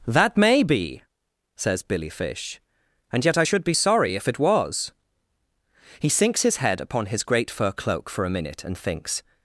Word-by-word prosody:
"'That 210 - +4
may 235 +7 +7
be,' 85 - -1 0.5
says - - -2
Billy 80 -1 -5
Fish, 85 - -7 0.5
'and 120 +2 0
yet 165 0 +3
I 165 - +5
should 175 +2 +1
be 170 - 0
sorry 195 - +3
if 100 - -6
it - - -2
was.' - - +1 1.1
He 150 - 0
sinks 215 +7 +4
his 240 -3 +3
head - - 0
upon 120 -5 -4
his 105 +1 -3
great 120 -2 0
fur 100 -3 -2
cloak - - -5
for - - -3
a 90 - -3
minute 85 -4 -6
and 90 0 -7
thinks. - - -5
125 Hz, 185 wpm, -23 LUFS, -, 1.1 s, may